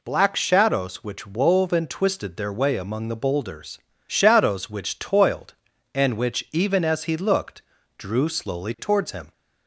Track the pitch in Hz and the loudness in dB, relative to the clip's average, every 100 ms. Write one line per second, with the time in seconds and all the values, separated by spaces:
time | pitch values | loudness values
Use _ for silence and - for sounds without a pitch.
0 | - 147 196 - - 185 214 117 92 - | -2 2 2 0 2 4 4 2 -2 -8
1 | 107 95 101 98 143 185 185 170 165 - | -10 -10 -8 0 4 4 2 0 -2 -2
2 | 196 190 98 85 104 101 139 113 92 107 | -2 -2 -8 -6 -6 0 0 0 -4 -4
3 | 110 113 135 143 107 78 - - _ _ | -4 -2 0 0 -4 -12 -14 -18 _ _
4 | _ - - 233 131 98 - 104 90 - | _ 4 6 6 4 0 -6 -8 -8 -10
5 | - 202 175 80 - _ _ _ _ 139 | 0 4 4 2 -8 _ _ _ _ 0
6 | 139 110 123 - - 160 196 190 160 156 | 0 0 -2 -2 -4 -2 0 0 0 -2
7 | - 160 202 139 - - _ _ _ - | -2 -2 0 0 -2 -18 _ _ _ -14
8 | 95 117 156 - - 87 98 117 - 208 | -2 0 0 -2 -6 -6 -6 -6 -2 -2
9 | 180 90 76 _ _ _ | -2 -10 -12 _ _ _